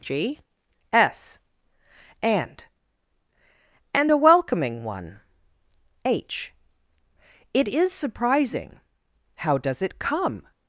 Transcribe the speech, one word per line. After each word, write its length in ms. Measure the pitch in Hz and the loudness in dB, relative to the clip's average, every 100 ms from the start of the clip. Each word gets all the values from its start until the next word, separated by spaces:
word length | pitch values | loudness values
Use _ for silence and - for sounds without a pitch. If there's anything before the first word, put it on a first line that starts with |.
G 380 | - 139 214 302 _ _ _ _ _ | -4 -4 -2 -6 _ _ _ _ _
S. 480 | 233 180 - - - _ _ _ _ _ - - - | 4 4 2 -6 -10 _ _ _ _ _ -20 -20 -4
And 420 | 226 208 - - - _ _ _ _ _ _ _ _ _ _ _ _ | 0 0 -2 -12 -20 _ _ _ _ _ _ _ _ _ _ _ _
And 200 | - 302 | 0 2
a 80 | 294 | 6
welcoming 680 | 311 349 - 190 127 117 | 6 6 4 -2 -2 -4
one. 380 | 113 95 85 101 _ _ _ _ _ _ _ _ | -8 -8 -10 -16 _ _ _ _ _ _ _ _
H. 480 | 262 196 - - - _ _ _ _ _ _ _ _ - _ | -4 -4 -4 -12 -12 _ _ _ _ _ _ _ _ -20 _
It 160 | 254 233 | -2 0
is 240 | 247 359 | 0 0
surprising. 880 | - 277 - 240 285 254 156 73 - _ _ _ _ _ - | -2 -6 -4 0 0 0 -4 -8 -20 _ _ _ _ _ -8
How 200 | 160 139 | -2 0
does 240 | 135 127 | 0 -4
it 180 | 190 - | -6 -6
come? 500 | - 320 285 107 - _ | -4 -2 -4 -6 -14 _